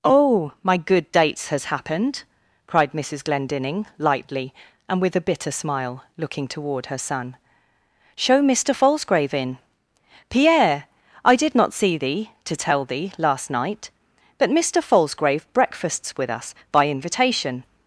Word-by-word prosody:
"Oh, 255 - +5
my 185 -1 +3
good 175 -1 +1
Dates, 165 -4 +2
has 145 -3 -3
happened," 160 - -3 0.4
cried 155 -4 +2
Missus 150 -1 -6
Glendinning, 140 +5 -3
lightly, 135 -2 -2 0.3
and 185 0 -1
with 185 -1 +1
a 175 - -3
bitter 170 -4 -2
smile, 130 -3 -5
looking 150 -3 -6
toward 145 -3 -6
her 135 - -7
son, 125 -1 -5 0.8
"show 260 0 +4
Mister 275 0 +3
Falsgrave 245 - +2
in. 130 -2 -3 0.7
Pierre, 260 - +5 0.4
I 245 - +9
did 305 +2 +1
not 225 -5 +4
see 190 -6 +1
thee, 155 +10 -4
to 165 - -4
tell 140 -2 0
thee, 150 +11 -6
last 145 -5 0
night; 200 - -4 0.5
but - - +2
Mister 335 +2 +3
Falsgrave 150 - +2
breakfasts 255 0 -1
with - - -4
us - - -7 0.2
by 145 0 +5
invitation. 145 - -1
155 Hz, 140 wpm, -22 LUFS, 140-215 Hz, 0.8 s, I